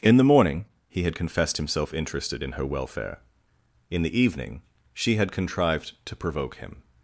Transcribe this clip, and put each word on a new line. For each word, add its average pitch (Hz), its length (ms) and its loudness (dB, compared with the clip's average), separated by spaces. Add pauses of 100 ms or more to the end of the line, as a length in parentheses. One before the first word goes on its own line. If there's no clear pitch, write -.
In 113 160 6
the 131 60 8
morning 104 420 6 (240)
he 90 140 -4
had 85 120 0
confessed 82 440 -2
himself 76 340 -4
interested 71 520 -6
in 67 100 -6
her 69 140 -4
welfare; 65 540 -6 (720)
in 85 140 0
the 107 160 0
evening 69 420 0 (320)
she 117 220 0
had 101 160 0
contrived 87 640 -2 (120)
to - 100 -12
provoke 71 420 -6
him. - 260 -16 (200)